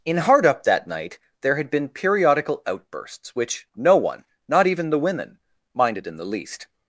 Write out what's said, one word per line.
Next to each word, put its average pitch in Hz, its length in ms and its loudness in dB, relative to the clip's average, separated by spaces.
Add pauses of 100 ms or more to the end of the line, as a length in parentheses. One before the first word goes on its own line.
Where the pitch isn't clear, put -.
In 165 140 -2
Hardup 170 460 4
that 95 240 0
night 82 320 -10 (220)
there 139 160 0
had 147 120 -6
been 143 180 -2
periodical 151 760 0
outbursts - 720 -10
which - 400 -6
no 156 200 6
one, 80 280 -2 (240)
not 180 180 2
even 170 220 -2
the 151 100 0
women, 151 400 -6 (360)
minded 113 320 0
in 82 100 -12
the 82 80 -10
least. 98 440 -10 (200)